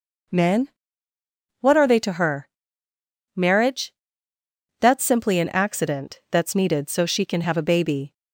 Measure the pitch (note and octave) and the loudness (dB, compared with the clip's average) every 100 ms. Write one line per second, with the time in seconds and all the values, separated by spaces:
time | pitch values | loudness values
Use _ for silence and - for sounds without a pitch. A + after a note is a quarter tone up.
0 | _ _ _ F3+ F3 G#3 C#4 _ _ _ | _ _ _ 0 2 0 -2 _ _ _
1 | _ _ _ _ _ _ B3+ D4+ C#4 A#3 | _ _ _ _ _ _ 2 4 4 2
2 | G#3+ E3+ E3 C#3+ - _ _ _ _ _ | 0 -2 -2 -2 -10 _ _ _ _ _
3 | _ _ _ - F3+ G3+ B3 C4 - _ | _ _ _ -2 2 2 0 -2 -14 _
4 | _ _ _ _ _ _ _ _ A#3 C4+ | _ _ _ _ _ _ _ _ 2 2
5 | - A#3+ A3 F3+ E3+ F#3 G3+ - D3+ C#3 | 0 0 2 0 0 -2 -4 -4 -4 -6
6 | C3+ - _ E3+ E3 G3 F#3 D3+ C#3+ - | -8 -18 _ -2 0 -2 0 -2 -2 -4
7 | E3+ - G3 F3 E3+ E3 D#3 E3+ D#3+ C#3+ | -2 -2 -2 -2 -2 -2 0 0 0 -4
8 | C#3 _ _ | -6 _ _